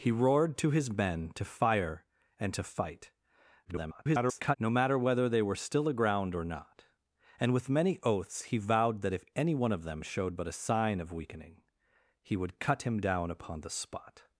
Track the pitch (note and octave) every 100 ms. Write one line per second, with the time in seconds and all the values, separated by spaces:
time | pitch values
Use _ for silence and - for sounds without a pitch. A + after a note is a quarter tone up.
0 | B2 A2+ B2+ C#3+ E3 C3+ D#3 D3+ C3 G2+
1 | F#2+ E2 E2 - G2+ - A#2 G#2+ E2+ D#2
2 | _ _ _ _ G2+ - - - F2 -
3 | - _ _ _ - _ - - D#2 -
4 | C#3+ C#3+ B2 - - C#3 A2+ A#2+ C3 C3+
5 | B2 B2 B2 A2+ G2+ F#2+ - D3 D3+ A#2+
6 | A2 G2+ F#2+ F2 E2 D#2 - - _ _
7 | _ _ _ - B2 B2 B2+ C#3+ F#3 -
8 | B2 G2+ - - - A#2 G2+ A2+ A#2 G#2+
9 | A#2 F#2 - - D#3+ D3 A#2+ F#2+ D#2+ D#2
10 | D#2+ - F#2 F2+ E2+ - - A2+ A2 G2
11 | E2 E2+ D#2 D#2+ D#2 E2 _ _ _ _
12 | _ _ - G2+ F2+ - - C#3 B2 A2
13 | F#2+ F#2 E2+ F2 - D#2+ D2+ - - -
14 | - - _